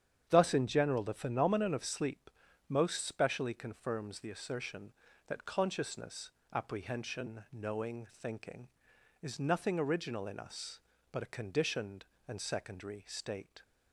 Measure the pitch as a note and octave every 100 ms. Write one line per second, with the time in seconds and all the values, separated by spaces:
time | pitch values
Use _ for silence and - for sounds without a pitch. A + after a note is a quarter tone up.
0 | _ _ _ E3 F3 D3 B2 D3 D3 B2+
1 | G#2 G#2 C3+ A#2+ D3+ G#3+ G#3 C3+ - -
2 | C#3+ - - _ - _ _ C#3+ E3+ -
3 | - - C#3 - B2+ A2+ A#2+ G#2+ - A2+
4 | G#2+ F#2 A2 G2 - B2 - G2+ G2+ _
5 | - - - - - - F#3+ - A2 -
6 | - - - _ _ B2 - G#2+ F#2+ A#2+
7 | A2+ - A#2+ A2 G2+ A#2 G#2+ G#2+ A2+ A#2
8 | A2 - A#2+ A2 - - B2 _ _ _
9 | _ _ C#3 - C#3+ E3+ - F3 C#3+ E3+
10 | D#3 A#2 G2 G#2+ G#2+ - - - _ _
11 | _ C3 G2 - G#2 C3+ D#3 C3 G2+ G2
12 | - _ - G#2+ - G#2 - F#2 G2+ G#2
13 | - - - G2+ G2+ - _ _ _